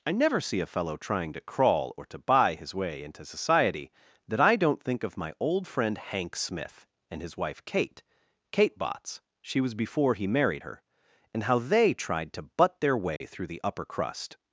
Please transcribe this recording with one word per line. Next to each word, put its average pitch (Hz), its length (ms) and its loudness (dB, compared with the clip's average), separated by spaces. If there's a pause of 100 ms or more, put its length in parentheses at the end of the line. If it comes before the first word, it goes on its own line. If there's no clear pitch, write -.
I 151 80 0
never 247 300 2
see - 200 -2
a 80 40 0
fellow 80 320 -2
trying 87 360 -2
to 71 80 -8
crawl 85 540 2
or - 120 -12
to - 100 -14
buy 107 380 4
his 78 180 -14
way 85 300 -4
into - 200 -12
society 92 680 0 (360)
that 110 120 -2
I 190 160 6
don't 170 260 2
think 127 220 -2
of 98 120 -6
my 80 240 -4
old 175 280 -2
friend 110 280 0
Hank 92 400 -6
Smith - 520 -8 (240)
and 80 100 -8
his 85 160 -10
wife 82 280 -6
Kate - 360 -2 (500)
Kate - 280 4
Botts - 420 -6 (200)
she - 200 0
was 123 140 0
before 117 400 2
he 95 120 -4
married 104 360 2
her - 220 -14 (500)
and 113 100 -2
how 123 160 4
they 180 340 4
tried 80 420 -4
to 85 80 -8
butt - 360 2
their 139 180 2
way 87 280 -4
through - 220 -8
the 82 160 -8
upper 98 220 -4
crust. - 540 -6 (140)